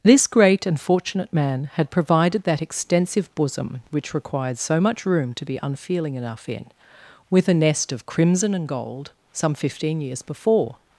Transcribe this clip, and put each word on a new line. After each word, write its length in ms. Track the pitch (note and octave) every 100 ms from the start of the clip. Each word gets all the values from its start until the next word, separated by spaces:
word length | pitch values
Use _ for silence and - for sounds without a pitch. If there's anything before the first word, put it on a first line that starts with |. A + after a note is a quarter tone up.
This 220 | G3+ C4+
great 400 | - A#3 G3 G3
and 160 | F#3+ D3+
fortunate 500 | - F3+ - F#3+ -
man 380 | D#3+ C#3 C3 C#3+
had 180 | - D3+
provided 520 | F3+ D#3 E3 E3+ G#3
that 200 | F#3 D3+
extensive 760 | D#3+ - - F3 F3 G#3+ F3+ -
bosom 460 | C#3+ - C3 C3 -
which 240 | D3+ -
required 440 | D3+ - C#3+ C3 B2
so 220 | - D#3+
much 240 | G3+ A3+
room 300 | F#3+ F3 B2+
to 100 | A#2+
be 160 | C#3 C3
unfeeling 540 | C#3 C#3 - F3+ D#3 C3
enough 320 | A#2+ A2+ -
in, 180 | A2 - _ _ - - - _
with 200 | F#3 F#3
a 40 |
nest 380 | E3+ D#3 D3+ -
of 140 | B2 -
crimson 480 | - E3 F3+ G#3
and 120 | F#3+ D3+
gold 460 | C3+ A2+ B2+ C#3+ _ _
some 200 | - D#3+
fifteen 460 | D3 C#3+ - D#3 D#3+
years 220 | C3+ C3
before. 560 | - D3+ A3 A3 A#2 - _